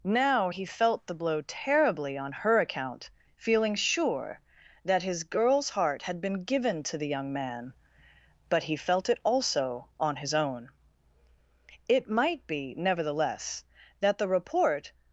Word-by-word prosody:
Now 240 0 +3
he 190 +2 -5
felt 230 +5 +1
the 175 -2 -8
blow 160 -2 -1
terribly 215 - +1
on 140 0 -6
her 220 +8 +4
account, 130 -3 -5 0.2
feeling 220 -2 +2
sure 205 +12 0 0.5
that 185 -1 +3
his 175 -3 -3
girl's 270 - +3
heart 160 -8 0
had 180 -2 -5
been 195 -2 -3
given 240 - 0
to 160 - -3
the 150 -1 -4
young 140 -1 -4
man; 130 -2 -6 0.8
but 165 -2 +3
he 155 -1 -2
felt 180 +7 0
it 240 - +3
also 175 - +1
on 150 -2 0
his 145 0 -4
own. 135 -5 -1 1.2
It 250 -2 +3
might 275 +8 +1
be, 140 -5 -5
nevertheless, 160 -4 -1 0.3
that 200 0 +2
the 205 -2 0
report 185 - +1
180 Hz, 145 wpm, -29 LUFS, 150-225 Hz, 1.2 s, her